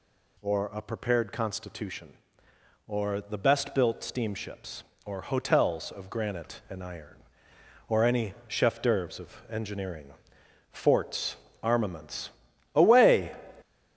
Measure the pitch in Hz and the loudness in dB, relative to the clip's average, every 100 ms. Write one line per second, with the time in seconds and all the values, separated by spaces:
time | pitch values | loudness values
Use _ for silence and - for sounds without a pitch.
0 | _ _ _ _ 101 104 101 107 - 110 | _ _ _ _ -2 0 -2 -6 -8 -8
1 | 120 120 104 - 110 - - - 101 - | 0 0 0 -2 -4 -4 -12 -8 -8 -8
2 | 78 - _ _ _ _ _ _ - 104 | -16 -20 _ _ _ _ _ _ -6 -2
3 | 101 101 101 107 131 139 - 139 120 113 | -2 -4 -4 2 4 4 2 2 2 0
4 | - 131 110 98 - - - - - _ | -6 -4 -2 -4 -10 -12 -14 -16 -18 _
5 | - 98 - 131 - 151 101 82 - 101 | -10 -8 -4 -4 2 2 2 -2 -10 -14
6 | 98 113 107 90 - - - 92 90 85 | -8 -4 -4 -6 -10 -16 -12 -10 -8 -10
7 | 76 - - _ _ - - - - 110 | -14 -20 -20 _ _ -20 -20 -20 -2 2
8 | 120 123 107 - - - 120 - 123 104 | 4 2 -2 -8 -10 2 2 2 0 0
9 | 85 - 87 - - 113 101 98 95 82 | -2 -10 -14 -16 -8 -6 -6 -4 -6 -6
10 | 69 - _ _ _ _ _ - 151 120 | -12 -20 _ _ _ _ _ 0 2 2
11 | - - - - - _ 113 120 104 82 | 0 -6 -8 -10 -20 _ 0 2 0 -6
12 | 76 - - _ _ _ _ 143 190 247 | -12 -12 -12 _ _ _ _ 4 8 8
13 | 208 113 87 - - - _ _ _ | 8 6 2 -8 -16 -20 _ _ _